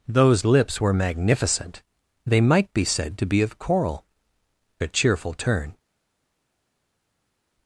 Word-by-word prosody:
Those 125 -3 +4
lips 125 +1 +2
were 100 -2 +1
magnificent; 90 -2 -1 0.4
they 115 -2 +3
might 185 - +3
be 105 - -1
said 90 +3 -2
to 100 - -3
be 100 +3 +1
of 110 +2 -4
coral. 180 0 -3 0.8
A - - -2
cheerful 85 - 0
turn. 95 -12 -4
110 Hz, 120 wpm, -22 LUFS, 95-130 Hz, 0.8 s, Those